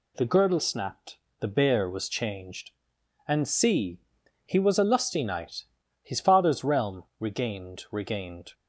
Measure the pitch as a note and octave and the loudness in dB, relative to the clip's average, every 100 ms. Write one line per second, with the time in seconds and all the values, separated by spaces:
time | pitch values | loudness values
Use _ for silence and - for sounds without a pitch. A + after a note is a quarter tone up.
0 | _ - A#2+ F#3 G3 F3 - B2 G2 - | _ -4 2 4 4 2 0 -4 -6 -8
1 | - - _ _ A2 G#2 C#3 A#2+ F#2 F#2+ | -20 -20 _ _ -2 2 4 2 0 -4
2 | - - A2+ G2 F#2 F#2 - _ _ _ | -6 -4 -6 -6 -12 -14 -16 _ _ _
3 | _ _ - D3+ C#3+ - A#3 E3+ F#2 F2 | _ _ -4 -2 -2 2 2 2 -2 -8
4 | _ _ _ _ _ F#3 G3 G3 G3+ B3 | _ _ _ _ _ 2 2 2 2 2
5 | - E3 A2+ F2+ D#2+ - - _ _ _ | 0 -4 -2 -4 -8 -16 -18 _ _ _
6 | - B2 - F#3+ F3 C#3 C3+ C#3+ G#2 F#2+ | -10 -2 6 6 6 0 0 0 0 -6
7 | - _ A2 G#2 B2 G2 F#2 F#2 - G#2+ | -16 _ -6 -2 -4 -4 -10 -14 -8 -6
8 | G2 G#2 F2+ F2 F2 _ | -4 -6 -6 -12 -16 _